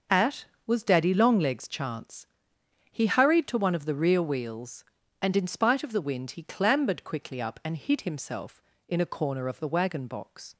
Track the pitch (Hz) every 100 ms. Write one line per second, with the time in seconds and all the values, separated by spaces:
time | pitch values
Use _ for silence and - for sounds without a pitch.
0 | _ 185 240 - - _ - 233 - 175
1 | 170 185 233 220 147 123 - - 135 113
2 | - - - _ _ _ _ _ _ -
3 | 220 - 277 339 - 233 196 170 147 143
4 | 170 180 160 135 117 113 123 - _ _
5 | _ _ 190 190 180 - 226 269 262 214
6 | 143 127 127 - 160 - 196 285 262 156
7 | - 151 - 127 113 - 156 160 - -
8 | 185 147 - 113 - _ _ _ _ 175
9 | 170 - 147 135 127 123 151 165 185 143
10 | 123 110 - - -